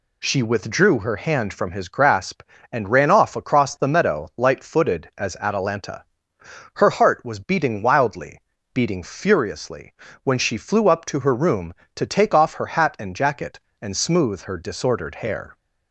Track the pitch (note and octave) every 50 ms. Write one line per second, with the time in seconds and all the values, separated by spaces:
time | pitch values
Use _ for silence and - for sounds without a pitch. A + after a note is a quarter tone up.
0 | _ _ _ _ - - - C#3 A#2+ G#2+ A#2+ A2 - A#2 G#2 - F3+ G#3 D#3 A2+
1 | F#2 A#2 G#2+ - - D#3+ D#3 C3+ A2 G2 - - G#2+ F2+ E2+ G#2 F#2 F2+ - -
2 | C3+ C#3+ A2+ F#2+ F2+ - - _ - _ _ _ - _ - A#2+ G2+ F#2 A#2 C3
3 | C#3+ D3 F#3+ - C#3 - - A#2 - - - D3 C#3+ C3 - _ D3 C3+ D3 E3+
4 | D#3 G2 D2+ D2+ D2+ F2+ _ - A#2+ C3 C3+ - - - - D#3 D#3+ A#2+ F2+ D#2+
5 | D#2 - _ - G#2 G2 - - G2+ G#2 G2+ G2 F#2 G2+ G2+ G2+ - - - -
6 | _ _ _ _ _ _ _ _ _ - - - - - _ - G3+ G3+ - -
7 | A#3+ F3 A#2 - - A#2+ A2 G2 G2 - F#3+ F#3 D3 B2+ A2 G2+ G2+ B2 C#3 D3+
8 | C3 G#2+ - F2+ D2 - - _ _ _ _ _ _ _ _ C3 A#2+ G#2 G2+ F2+
9 | E2+ - - - - F#3 G#3+ E3+ A#2 G2 D#2 - - - D#2+ D2 - - _ _
10 | - - - _ _ C3+ C3 B2 - - A#2+ G#2 - - G3 A3 G#3+ F#3 E3 -
11 | - - - C#3+ C3+ C#3 B2+ A#2 D#3 F3+ B2+ G2 F2 E2 - _ _ _ _ -
12 | C#3 - - F#3+ G#3 G#3 - D#3 D#3 D#3 - - A#2 - - E3 D#3+ D3 - -
13 | G#2+ F#2+ F2+ - C3+ C#3+ C#3+ - - - - - _ _ _ _ - G#2 F#2+ -
14 | - - E3 F3+ D#3 A2+ G2 F2+ - - F#2+ F2 D#2+ - F2 - - B2+ A#2+ -
15 | D#2+ C#2+ - - - A2 F2+ - - - - _ _ _ _ _ _ _